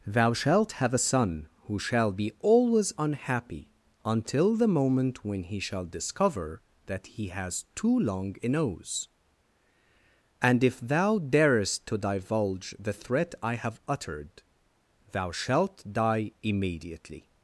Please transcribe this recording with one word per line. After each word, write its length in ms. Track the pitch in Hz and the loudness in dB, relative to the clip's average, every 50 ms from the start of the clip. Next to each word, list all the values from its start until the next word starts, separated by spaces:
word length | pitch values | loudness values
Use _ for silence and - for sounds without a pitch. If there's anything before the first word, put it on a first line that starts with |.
| _ | _
Thou 280 | 104 101 120 117 117 117 | 0 2 4 4 4 2
shalt 400 | - - 139 165 208 220 - - | 2 2 4 4 4 4 2 0
have 200 | - 127 120 127 | 0 0 2 2
a 60 | |
son 500 | 120 - - - 131 120 92 82 78 76 - _ _ _ | 2 2 2 2 2 2 2 0 -4 -8 -12 _ _ _
who 140 | - 104 | -6 -4
shall 340 | 95 - - 127 117 113 107 | -4 -2 0 2 2 2 2
be 200 | 95 98 104 107 - _ | 0 0 -2 -4 -4 _
always 540 | - 208 226 240 247 240 233 220 202 - - | 4 6 6 6 6 4 2 2 2 0 -2
unhappy 720 | - 151 151 147 - - - 127 117 - - 85 73 73 _ _ _ _ _ _ _ _ | -2 -2 -2 -2 -4 -2 -2 -2 -2 -2 -6 -12 -12 -14 _ _ _ _ _ _ _ _
until 500 | 107 113 113 110 - - 131 170 208 226 | 0 0 0 0 0 0 2 2 2 4
the 120 | 220 233 | 2 2
moment 560 | 214 180 147 135 131 131 131 131 131 127 - - | 4 4 4 4 4 4 2 2 0 -2 -4 -6
when 200 | 104 101 95 90 | -4 -4 -4 -4
he 160 | 85 107 98 | -6 -6 -6
shall 260 | - - - 92 92 | -6 -6 -6 -6 -6
discover 760 | 85 - 85 - - - - 196 196 143 98 80 78 82 - _ _ _ _ _ | -6 -8 -8 -8 -8 -2 0 0 0 0 -2 -8 -8 -10 -14 _ _ _ _ _
that 200 | - 98 95 - | -8 -8 -8 -8
he 220 | - - - 107 | -12 -10 -8 -8
has 380 | 92 85 98 92 90 - - - _ _ | -6 -6 -6 -6 -6 -8 -10 -12 _ _
too 240 | - - 226 247 254 | -4 0 0 2 2
long 360 | 185 113 95 92 95 98 95 - | 0 0 -2 -2 -4 -6 -8 -6
a 60 | - | -4
nose, 600 | 120 135 165 160 117 85 - - - - - - _ _ _ _ _ _ _ _ _ _ _ _ _ _ _ _ _ _ _ _ _ _ _ _ _ _ _ | -2 0 0 -2 -2 -4 -8 -10 -10 -10 -10 -10 _ _ _ _ _ _ _ _ _ _ _ _ _ _ _ _ _ _ _ _ _ _ _ _ _ _ _
and 220 | - 123 127 120 131 | 4 4 6 6 4
if 160 | 127 - - | 2 2 0
thou 380 | 123 117 143 165 190 208 220 | -4 -2 0 2 2 2 0
darest 680 | 208 156 131 127 147 156 147 127 110 98 - - - _ | 0 0 2 4 4 6 6 4 4 2 0 -4 -8 _
to 120 | - 120 | -6 -4
divulge 760 | 104 101 98 101 98 92 - 110 110 104 98 95 90 - - - - | -2 -2 -2 -2 -2 -4 -2 0 0 0 0 -2 -6 -8 -14 -14 -8
the 140 | 98 107 98 | -6 -6 -6
threat 420 | - - - 120 143 170 170 - - | -6 -4 -2 -2 -2 -2 -4 -6 -6
I 140 | - 113 120 | -4 -4 -4
have 240 | 117 - 117 113 - _ | -4 -4 -6 -8 -6 _
uttered, 540 | - 143 - - - 78 76 73 76 _ - _ _ _ _ _ _ _ _ _ _ _ _ _ - | -6 -4 -4 -4 -10 -8 -10 -10 -14 _ -20 _ _ _ _ _ _ _ _ _ _ _ _ _ -6
thou 200 | - 98 92 90 | -4 -4 -4 -4
shalt 520 | 82 - - - 127 156 190 196 - - - 107 | -6 -6 -2 0 2 0 0 -2 -6 -14 -16 -6
die 400 | 101 117 113 113 110 110 110 101 _ _ | -2 0 2 2 2 0 -2 -4 _ _
immediately." 880 | - 110 101 98 98 92 85 82 82 87 80 - - - 78 - _ _ _ _ | -2 0 0 0 0 -2 -4 -6 -10 -12 -14 -14 -14 -16 -18 -18 _ _ _ _